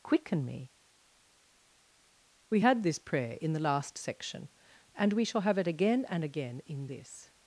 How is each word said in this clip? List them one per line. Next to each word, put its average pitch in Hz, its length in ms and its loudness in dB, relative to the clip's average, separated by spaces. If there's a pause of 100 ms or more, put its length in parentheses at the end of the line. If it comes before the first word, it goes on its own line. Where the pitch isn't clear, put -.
Quicken 160 420 2
me.'' 127 260 -10 (1800)
We 214 120 4
had 233 240 6
this 165 160 0
prayer 123 420 -4
in 160 120 0
the 156 60 0
last 143 380 0
section, - 520 -10 (460)
and 202 180 2
we 220 120 2
shall 214 160 0
have 196 180 2
it 175 80 0
again 202 420 2
and 170 140 -2
again 139 420 -6
in 139 220 -8
this. - 460 -16 (140)